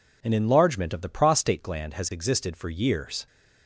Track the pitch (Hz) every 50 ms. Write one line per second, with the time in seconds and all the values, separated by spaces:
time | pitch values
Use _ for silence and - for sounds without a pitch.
0 | _ _ _ _ - 117 113 107 107 113 127 147 175 180 131 98 87 82 - 85
1 | 90 87 - - 147 156 160 - - - 95 80 - 101 85 78 78 76 73 -
2 | 92 - 95 85 82 113 131 - - 95 82 - - 85 82 82 113 135 101 78
3 | 67 - - - - _ _ _ _ _ _ _ _